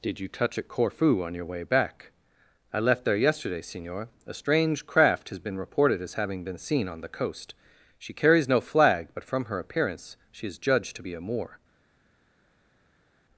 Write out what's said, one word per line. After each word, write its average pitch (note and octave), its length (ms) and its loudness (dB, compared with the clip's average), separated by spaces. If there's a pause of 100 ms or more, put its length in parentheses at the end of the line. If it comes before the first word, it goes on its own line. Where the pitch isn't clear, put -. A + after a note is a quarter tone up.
"Did G2+ 180 -6
you G2 80 -6
touch - 300 -4
at A2 100 -6
Corfu B2 560 2
on E2+ 120 -6
your F2 100 -6
way F2 180 -6
back?" - 480 -2 (640)
"I G#2+ 60 0
left B2 260 2
there A2 100 2
yesterday, G#2+ 460 -2
signor. F2+ 480 -10 (160)
A - 80 -12
strange D#3+ 520 0
craft C3+ 440 4
has F#2 100 -8
been F#2+ 180 -6
reported G2+ 440 2
as F2+ 140 -10
having G2 280 -4
been F2+ 140 -8
seen A#2+ 300 -2
on E2 140 -10
the E2 60 -10
coast. - 460 -8 (460)
She - 140 -14
carries D#3 340 6
no B2 140 4
flag, G2+ 520 4
but - 100 -8
from C3 220 -4
her G2+ 140 -4
appearance - 580 -4 (140)
she - 160 -10
is F2+ 100 -8
judged C3 380 0
to F2+ 80 -12
be F2 140 -8
a E2 60 -8
Moor." G#2 380 -6 (1800)